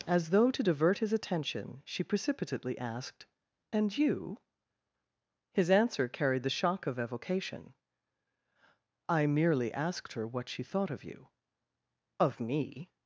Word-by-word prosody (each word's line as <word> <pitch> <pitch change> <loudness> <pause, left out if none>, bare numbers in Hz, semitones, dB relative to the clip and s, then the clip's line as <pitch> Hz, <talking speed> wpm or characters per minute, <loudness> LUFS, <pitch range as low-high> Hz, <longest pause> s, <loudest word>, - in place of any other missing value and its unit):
As 175 -2 +2
though 225 +6 +7
to 260 0 0
divert 175 - +4
his 220 -1 -1
attention, 165 - -2
she 180 - -3
precipitately 205 - -2
asked, 120 +1 -8 0.5
"And 215 -2 +1
you?" 295 0 +1 1.1
His 190 -2 +3
answer 200 - +5
carried 130 0 0
the 135 - 0
shock 175 +5 0
of 130 -3 -2
evocation. 120 +11 -4 1.4
"I 155 -3 +4
merely 145 -6 +3
asked 165 +6 -3
her 110 -5 -4
what 125 +1 -6
she 125 - -5
thought 195 +8 -2
of - - -7
you." - - -14 0.9
"Of - - +3
me?" 140 +6 -4
160 Hz, 135 wpm, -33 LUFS, 130-195 Hz, 1.4 s, though